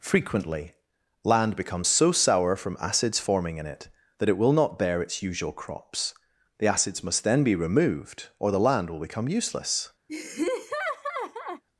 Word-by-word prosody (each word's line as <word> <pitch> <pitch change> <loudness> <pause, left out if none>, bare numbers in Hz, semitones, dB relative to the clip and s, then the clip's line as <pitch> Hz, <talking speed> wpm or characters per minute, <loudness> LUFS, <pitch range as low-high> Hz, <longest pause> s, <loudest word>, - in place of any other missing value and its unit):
Frequently 80 -2 -1 0.5
land 110 -2 +3
becomes 90 -2 -3
so 165 +3 +6
sour 90 - +4
from - - -8
acids 115 -3 +2
forming 85 -5 -1
in 75 - -9
it 75 - -13 0.3
that 105 - -2
it 105 -3 +3
will 115 +5 +4
not 150 0 +3
bear 85 -1 0
its 85 - -5
usual 90 -2 -4
crops. - - -6 0.5
The - - +2
acids - - +2
must - - 0
then 145 +2 +3
be 110 -5 +4
removed 85 -2 -1
or 105 - 0
the 95 - +1
land 95 -3 +2
will 80 -2 -9
become 110 - -6
useless. 230 +5 -1
100 Hz, 155 wpm, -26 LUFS, 85-115 Hz, 0.5 s, so